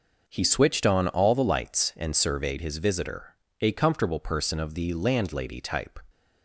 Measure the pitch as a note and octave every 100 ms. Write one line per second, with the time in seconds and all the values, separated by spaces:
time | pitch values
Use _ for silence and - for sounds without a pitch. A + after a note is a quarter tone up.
0 | _ _ _ - F#2+ - D3+ - G#2+ F#2+
1 | F2+ - G2+ B2 B2 C2+ A#1 - - -
2 | D#2+ D2 E2 C#2+ C#2+ C2+ D#2 D2+ G2+ F2+
3 | D2+ - - _ _ _ A2 - D#3 D#3
4 | F#2+ D#2 - D#2 - D#2+ D#2+ D#2 E2+ E2+
5 | G#2 C3 F#2+ D2 B1+ A#1+ - C#2 - -
6 | - _ _ _